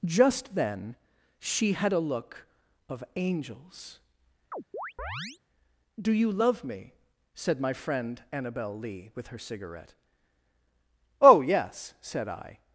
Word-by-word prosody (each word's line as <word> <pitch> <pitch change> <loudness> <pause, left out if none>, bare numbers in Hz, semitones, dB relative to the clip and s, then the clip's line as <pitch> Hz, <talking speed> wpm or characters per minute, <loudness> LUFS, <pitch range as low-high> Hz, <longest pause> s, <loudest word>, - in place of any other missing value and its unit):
Just 250 +6 +3
then 105 - -4 0.4
she 215 -3 +1
had 200 +3 0
a 175 - +3
look 140 -7 -6 0.4
of 130 -1 -10
angels. 180 -6 -7 2.0
"Do 220 +1 +1
you 220 0 +2
love 230 +3 +1
me?" 95 -1 -11 0.4
said - - -2
my 130 -1 -2
friend 125 -5 -6
Annabel 120 -6 -7
Lee, 105 -3 -11
with 125 - -12
her 115 - -14
cigarette. 90 -8 -12 1.3
"Oh, - - +13
yes," - - -2
said - - -6
I. - - -12
135 Hz, 115 wpm, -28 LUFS, -, 2.0 s, Oh